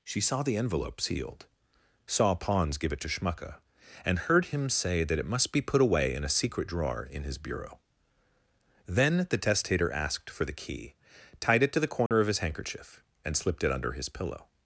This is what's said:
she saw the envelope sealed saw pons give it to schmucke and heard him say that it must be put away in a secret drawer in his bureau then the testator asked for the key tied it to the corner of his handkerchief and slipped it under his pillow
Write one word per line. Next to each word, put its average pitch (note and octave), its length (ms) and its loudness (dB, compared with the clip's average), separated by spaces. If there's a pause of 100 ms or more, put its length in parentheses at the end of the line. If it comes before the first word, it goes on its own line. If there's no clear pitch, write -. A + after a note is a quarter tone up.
she - 180 -4
saw C3+ 220 0
the B2+ 140 0
envelope F#2 420 -2
sealed - 460 -6 (600)
saw G2+ 300 4
pons F2 420 0
give D#2 140 0
it D2 100 -4
to - 60 -6
schmucke - 480 -4 (480)
and F2+ 160 2
heard F3 260 4
him C#3 240 -2
say F2+ 340 0
that D#2+ 160 2
it - 60 -4
must A2+ 260 -2
be C#3+ 100 2
put C3+ 200 2
away D#2 320 4
in C#2+ 100 -4
a C#2+ 60 -2
secret - 380 0
drawer B1+ 420 -2
in D2 140 -8
his D2 140 -6
bureau B1 420 -10 (1040)
then D3+ 440 4
the - 80 2
testator F#2 540 2
asked D2+ 380 -4
for - 160 -4
the C2+ 80 -8
key A#1 420 -10 (440)
tied A#2 240 4
it C#3 100 2
to D#3+ 60 2
the D3+ 80 2
corner A2+ 320 2
of G#2+ 80 4
his G#2 120 0
handkerchief - 640 -6 (200)
and D2+ 140 -2
slipped - 260 0
it D2 80 2
under B1+ 200 -2
his - 180 -6
pillow - 380 -8 (180)